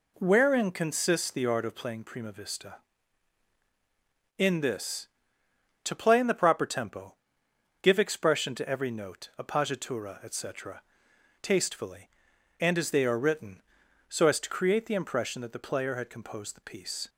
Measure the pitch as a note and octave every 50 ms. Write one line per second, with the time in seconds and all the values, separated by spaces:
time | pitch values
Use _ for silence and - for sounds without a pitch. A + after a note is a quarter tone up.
0 | _ _ _ - G3+ F3+ G3 A#3 C4+ C#4+ C#4 B3+ A3 F#3 - - E3+ D#3 - -
1 | - - E3+ D#3+ - - - C#3+ B2+ A#2+ A#2 A2+ A2+ A2+ - - - B2 A2+ A2+
2 | A2 - - B2+ A2+ G#2+ G2+ G2+ G2+ - - - - G2+ - - _ _ _ _
3 | _ _ _ _ _ _ _ _ _ _ _ _ _ _ _ _ _ _ _ _
4 | _ _ _ _ _ _ _ - F#3+ F#3+ F3+ E3 C#3+ C3 G2+ F2+ - - - -
5 | - _ _ _ _ _ _ _ _ _ _ _ _ _ _ _ _ - - -
6 | - A3 A3+ A#3+ B3+ A#3+ G#3 - - E3 D#3+ - D3 - - C3+ A#2 F#2+ - G2
7 | F#2+ G2 _ _ _ _ _ _ _ _ _ _ _ _ _ _ - F#3 F#3+ G#3
8 | G#3 - - - - D#3+ D3+ - - C#3+ B2 - C#3+ D3 C3+ C3 C3+ B2+ A#2 A2
9 | G2+ F#2+ F2+ _ - - _ - B2 - - D3+ D3 B2+ C#3 A#2+ - - C3 A2+
10 | G#2 G2 F#2+ - - G#2+ - - - G2+ F#2 - - G2+ F#2 - _ _ _ _
11 | _ _ _ _ _ _ _ _ - - G3+ F3+ - - - - A#2 F#2+ F2+ F#2
12 | G2 _ _ _ _ _ _ _ _ _ _ _ E3 E3+ F3 E3+ - - - C#3+
13 | C3 B2 A#2+ A#2 C3 D#3 D#3 D3+ A#2 G#2 F#2 - _ _ _ _ _ _ _ _
14 | _ _ - - F3 D3+ C3+ - - - - - F#3 F#3 G3+ A3+ A3 - G#3+ F#3+
15 | D#3+ - - B2 A2 - - C3 B2 A2+ - A#2+ - - D#3 C3+ C3 C3+ C3 B2
16 | A#2+ - - A#2 G#2+ - - A2 G#2 - - - _ - - F#2+ F2+ - - -
17 | - - _